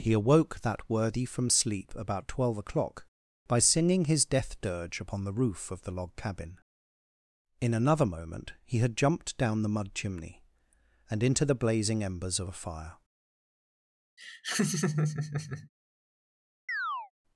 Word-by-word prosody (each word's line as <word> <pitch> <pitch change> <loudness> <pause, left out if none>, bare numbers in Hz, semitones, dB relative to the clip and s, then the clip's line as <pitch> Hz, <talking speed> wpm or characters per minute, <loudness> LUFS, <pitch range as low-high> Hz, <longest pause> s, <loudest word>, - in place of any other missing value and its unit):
He 110 - +2
awoke 140 +9 +4
that 115 -4 -4
worthy 115 +2 0
from 125 -1 -1
sleep 105 -5 +3
about - - -6
twelve 120 -4 -1
o'clock 105 - -4 0.4
by 120 - +3
singing 175 +6 +6
his 155 -4 +5
death 135 -1 -2
dirge 85 0 -5
upon 100 0 -7
the 100 - -5
roof 115 -6 -2
of 95 -1 -10
the 100 - -8
log 90 -1 -9
cabin. 95 -4 -9 1.0
In 120 -2 +1
another 145 +5 +4
moment 85 -3 -10
he 120 - -2
had 115 -2 +1
jumped 140 +5 +1
down 110 -5 +1
the 105 0 -1
mud 105 -2 -5
chimney, 90 -3 -7 0.6
and 110 0 -4
into 135 +5 +4
the 140 -4 +1
blazing 110 -2 +1
embers 95 0 -2
of 95 - -7
a 95 - -10
fire. 85 +2 -11
110 Hz, 135 wpm, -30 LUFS, 95-125 Hz, 1.0 s, singing